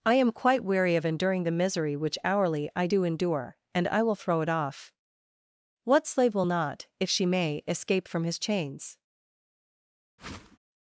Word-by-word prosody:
I 225 +1 +5
am 255 -3 +5
quite 255 +2 +2
weary 185 -3 +2
of 165 0 0
enduring 180 +3 0
the 165 - -1
misery 170 -4 0
which 155 +1 -3
hourly 175 -7 0
I 180 0 +1
do 190 +1 +2
endure, 165 -6 -2 0.2
and 180 0 +1
I 215 - +2
will 220 -2 +1
throw 170 -4 -1
it 160 - -2
off. 155 -4 -3 0.9
What 300 +5 +4
slave 245 -4 +2
will 190 -2 +1
not, 170 -5 -2
if 190 -1 -1
she 195 - +3
may, 175 -5 0
escape 185 +2 -1
from 170 -1 -3
his 170 0 -2
chains? 175 -7 -4
180 Hz, 165 wpm, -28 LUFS, 165-200 Hz, 0.9 s, I